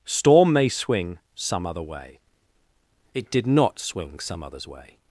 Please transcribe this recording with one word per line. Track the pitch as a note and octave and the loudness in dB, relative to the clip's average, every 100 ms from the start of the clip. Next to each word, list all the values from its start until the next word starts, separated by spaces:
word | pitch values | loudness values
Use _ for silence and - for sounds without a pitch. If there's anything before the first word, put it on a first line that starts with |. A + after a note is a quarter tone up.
Storm | - - D3 D#3 F3+ | -6 0 6 8 8
may | C#3+ C3+ | 4 2
swing | - - A2 F2 F2 _ | -2 -2 -2 -2 -10 _
some | - - F#2 | -12 -6 -4
other | F2 E2+ | -6 -8
way." | D#2 D2 C2 C2+ _ _ _ _ _ _ _ _ _ | -10 -12 -16 -20 _ _ _ _ _ _ _ _ _
It | C3 B2 | -10 -2
did | B2+ | -2
not | A#2 C#3+ B2+ - | 2 2 2 -2
swing | - - D2+ C#2+ | -10 -10 -12 -12
some | - E2+ | -12 -12
others | C#2+ C2+ C#2 | -12 -14 -16
way. | C2+ C2 _ _ | -18 -20 _ _